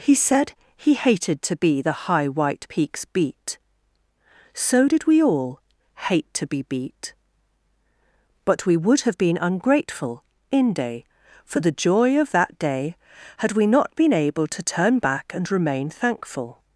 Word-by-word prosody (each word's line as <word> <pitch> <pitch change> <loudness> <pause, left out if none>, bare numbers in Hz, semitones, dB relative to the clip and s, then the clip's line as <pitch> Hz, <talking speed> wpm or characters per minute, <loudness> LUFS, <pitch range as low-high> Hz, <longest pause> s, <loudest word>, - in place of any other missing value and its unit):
He 285 - +5
said 275 +2 +3 0.2
he 300 -1 +3
"hated 185 - +1
to 175 - -1
be 155 -3 +2
The 155 +3 -3
High 160 -5 +2
White 140 +1 -2
Peaks 155 -3 -3
beat." 165 -8 -4 1.0
So 255 +1 +4
did 315 +2 +2
we 315 0 +6
all 130 - 0 0.5
"hate 170 -4 -1
to 150 - -2
be 140 -1 -4
beat," 135 - -8 1.3
but - - 0
we 170 -2 +5
would 235 - +3
have 230 -7 -1
been 175 -2 +1
ungrateful 175 - -1 0.3
inde 190 - 0 0.4
for - - -2
the 170 - +2
joy 225 - +3
of 300 - -1
that 180 -1 +1
day 150 +1 -3 0.4
had 220 -3 -1
we 215 -1 +3
not 275 +7 +3
been 320 -2 +4
able 155 0 0
to 190 +4 -7
turn 215 +9 +2
back 135 - -2
and 175 +1 -5
remain 145 -7 -1
thankful. 145 - -5
175 Hz, 155 wpm, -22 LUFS, -, 1.3 s, we